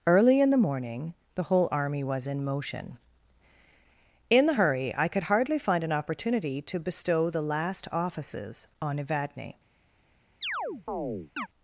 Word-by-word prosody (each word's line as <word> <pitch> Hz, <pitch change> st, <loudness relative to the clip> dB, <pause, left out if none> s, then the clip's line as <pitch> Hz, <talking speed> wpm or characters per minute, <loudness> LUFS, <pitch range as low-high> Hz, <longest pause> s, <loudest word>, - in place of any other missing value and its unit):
Early 235 Hz, +10 st, +8 dB
in 275 Hz, -, +6 dB
the 275 Hz, -, +5 dB
morning 135 Hz, -, -1 dB, 0.2 s
the 180 Hz, -, -1 dB
whole 180 Hz, 0 st, +3 dB
army 145 Hz, -1 st, -1 dB
was 135 Hz, 0 st, -2 dB
in 140 Hz, 0 st, -4 dB
motion. 140 Hz, 0 st, -5 dB, 1.3 s
In 255 Hz, +6 st, +8 dB
the 320 Hz, -, +3 dB
hurry 135 Hz, -, +2 dB
I 155 Hz, +3 st, +2 dB
could 195 Hz, +1 st, -2 dB
hardly 230 Hz, -, +2 dB
find 185 Hz, -, +1 dB
an 160 Hz, -1 st, -2 dB
opportunity 150 Hz, -, -2 dB
to 180 Hz, +5 st, -3 dB
bestow 170 Hz, -1 st, +1 dB
the 165 Hz, -2 st, -2 dB
last 155 Hz, +5 st, -1 dB
offices 165 Hz, -3 st, -3 dB
on 145 Hz, -2 st, -3 dB
Evadne. 145 Hz, 0 st, -5 dB
160 Hz, 135 wpm, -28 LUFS, 145-190 Hz, 1.3 s, Early